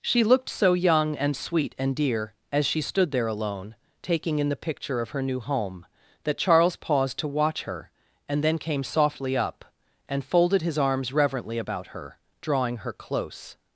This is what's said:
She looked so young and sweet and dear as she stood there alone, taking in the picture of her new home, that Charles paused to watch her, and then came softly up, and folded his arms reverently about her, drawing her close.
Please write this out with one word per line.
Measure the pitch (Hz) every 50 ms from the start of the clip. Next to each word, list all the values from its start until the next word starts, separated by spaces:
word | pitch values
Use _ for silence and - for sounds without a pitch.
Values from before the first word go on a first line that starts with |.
| -
She | - - 240 220
looked | 214 247 262 - -
so | - - 208 185 180
young | 180 175 175 165 156 151 156 151
and | - 190 170 139
sweet | - - - 170 165 143 - -
and | - 135 135 131
dear | 123 151 135 117 110 110 107 _ _ _ _
as | - 147 143
she | - - 160
stood | 147 - - 196 185 151
there | 131 127 117
alone, | 113 110 104 107 104 101 95 92 107 113 _ _ _ _ _
taking | - - 170 156 - 170 151 147
in | 143 147
the | 143
picture | - - 170 151 - - - 135 120
of | 117 -
her | - 139
new | 135 135 131 127
home, | 113 139 143 123 104 95 92 90 87 _ _ _ _ _ _ _ _
that | 151 147
Charles | - - 190 165 165 170 180 -
paused | _ - - 151 135 135 131 - -
to | -
watch | 147 139 147 151 156 156 - -
her, | - 92 82 - - _ _ _ _ _ _ _
and | - 147 147 143
then | 156 160
came | 160 - 170 151 139 135
softly | - - 160 151 143 - - 139 131 131
up, | 127 110 87 - _ - _ _ _ _ _ _ _ _ -
and | 139 139 135
folded | _ - 175 175 175 196 185
his | 156 170 143
arms | 151 139 135 135 131 131 120 131
reverently | 151 147 139 139 127 87 101 117
about | 117 104 98 104 92 92
her, | - - 95 73 71 - _ _ _ _ _
drawing | - 156 143 135 127 120 123
her | 110 92 123 -
close. | - - - 139 120 92 78 - - - - - _ _ _ _